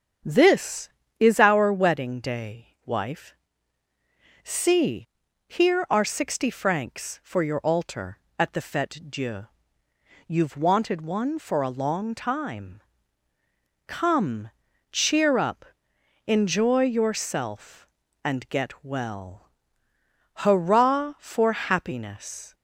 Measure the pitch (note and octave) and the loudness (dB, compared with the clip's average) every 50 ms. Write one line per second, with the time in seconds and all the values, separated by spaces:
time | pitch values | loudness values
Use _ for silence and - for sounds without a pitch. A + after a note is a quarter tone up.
0 | _ _ _ _ _ D3+ D3+ G#3 D#4+ G4 D4+ - - - - - - - _ _ | _ _ _ _ _ 2 6 8 8 8 8 6 0 -10 -10 -12 -14 -16 _ _
1 | _ _ _ _ A3 A3+ G#3+ - A3 G3+ G#3 G#3 G#3 G#3 G3+ F#3 F#3 F3 D#3+ C#3+ | _ _ _ _ 4 4 8 8 6 8 8 6 4 2 2 4 4 2 4 2
2 | C3 B2 B2 B2 A2+ C3 A#2+ A#2+ A2+ G#2+ G#2+ A#2 A2+ _ _ _ _ B2 A#2 G#2+ | -4 -6 -6 -6 -6 -6 -6 -6 -6 -10 -12 -16 -20 _ _ _ _ -4 -2 -2
3 | G2 A#2+ D#3 - - - _ _ _ _ _ _ _ _ _ _ _ _ _ _ | -2 -4 -8 -12 -14 -20 _ _ _ _ _ _ _ _ _ _ _ _ _ _
4 | _ _ _ _ _ _ _ _ _ - - - - F4 F4+ F4+ D4 D#3+ A#2 G2 | _ _ _ _ _ _ _ _ _ -8 -8 -2 2 2 4 4 2 0 -2 -6
5 | A2+ _ _ _ _ _ _ _ _ _ - - F4 F4+ F4+ F4+ F4 _ - G#3+ | -12 _ _ _ _ _ _ _ _ _ 0 2 2 2 2 0 0 _ 0 0
6 | G#3 - - - D4 - - - - B3 - - - G3 F3+ D3+ B2 - _ - | 0 0 -2 -6 -6 -6 -4 -4 -4 -4 -4 -2 -2 0 0 0 -4 -8 _ -14
7 | - - - - _ - - F#3 D#3+ D3+ D3+ C#3+ - D#3 E3 E3+ E3 - - A2 | -14 -14 -14 -16 _ -4 -2 -2 -2 0 -2 -2 0 0 0 0 -2 -4 -10 -10
8 | F#2+ F2+ - _ _ _ _ - E3 - - E3 - - - D3+ C3+ - - D3+ | -10 -10 -12 _ _ _ _ -4 -4 -2 -2 -10 -8 -4 -4 -4 -4 -4 -8 -18
9 | F3 D3 - C#3 C3+ A#2+ A2 G2 A2 _ _ _ _ _ _ _ _ _ _ _ | -16 -12 -8 -6 -6 -6 -6 -10 -12 _ _ _ _ _ _ _ _ _ _ _
10 | _ _ - - _ - D#3+ E3 E3 C#3 - C#3+ D3+ E3+ F#3+ A3 G#3+ - F#3+ D#3+ | _ _ -20 -20 _ -4 0 0 0 0 -2 0 2 2 2 2 2 -2 -6 -6
11 | D#3 D#3 F3+ G#3 A#3+ C#4 D#4+ D#4 - - F#3 D3+ C3+ C3 B2+ C3 C3+ C#3+ D#3+ F#3 | -6 -6 -4 -4 -2 -4 -4 -6 -6 -2 -2 0 0 -2 -4 -4 -2 -2 -2 -4
12 | G#3 A3+ A#3 - - A#3+ B3+ D4+ D4+ G#3+ B2 G#2 G2 F#2 F2+ G#2 _ _ _ _ | -4 -8 -8 -6 -6 -6 -4 -4 -6 -8 -10 -10 -12 -14 -18 -20 _ _ _ _
13 | _ _ _ _ _ _ _ _ _ _ _ _ _ _ _ _ _ - - - | _ _ _ _ _ _ _ _ _ _ _ _ _ _ _ _ _ -16 -8 -2
14 | E4+ F4 E4 D4 G3 C3+ A2+ G#2+ G#2 A2 _ _ _ _ _ _ _ _ - - | 0 2 2 2 2 0 -4 -6 -10 -14 _ _ _ _ _ _ _ _ -4 -2
15 | - - D#4 D#4 D#4 D4+ C4+ A3 D#3+ A#2+ - _ - - _ _ _ _ _ _ | 0 2 2 2 4 4 2 2 0 -2 -4 _ -18 -20 _ _ _ _ _ _
16 | _ _ _ _ _ - A3 G#3+ G#3 F3+ D#3+ G3+ A3 A#3+ B3+ C4 C4 C4 A3+ A#3 | _ _ _ _ _ 0 2 2 2 2 0 0 2 2 2 2 2 2 0 0
17 | A3 A3 G#3 - - - - D3+ B2+ A2 G#2 - - - - - _ _ _ _ | 0 0 -2 -4 -6 -4 -4 -4 -4 -4 -8 -10 -16 -20 -20 -20 _ _ _ _
18 | _ _ _ _ _ D3+ C3+ B2+ A#2+ _ - C#3 C3 - - _ - C3+ C#3 C3+ | _ _ _ _ _ -4 -4 -4 -6 _ -4 -4 -4 -4 -10 _ -10 -8 -6 -4
19 | A#2+ A2+ G#2 G2 F#2+ F#2 F#2 G#2 _ _ _ _ _ _ _ _ _ _ _ _ | -4 -6 -8 -10 -12 -14 -16 -18 _ _ _ _ _ _ _ _ _ _ _ _
20 | _ _ _ _ _ _ _ - - G#3 G3+ F#3 E3 E3+ G#3 A3+ B3 C4 C4+ C#4 | _ _ _ _ _ _ _ 0 2 4 4 4 4 4 4 4 6 4 2 0
21 | C#4+ D4 D4 _ - - - - A3+ A3+ A3 - - - F#3 F3 _ - C3+ A#2+ | -2 -6 -10 _ -20 -8 0 0 2 2 0 -2 -2 -2 -2 -2 _ -6 -8 -8
22 | A2 G#2 G2+ - - - - - - - _ _ | -8 -10 -12 -14 -14 -16 -16 -16 -18 -20 _ _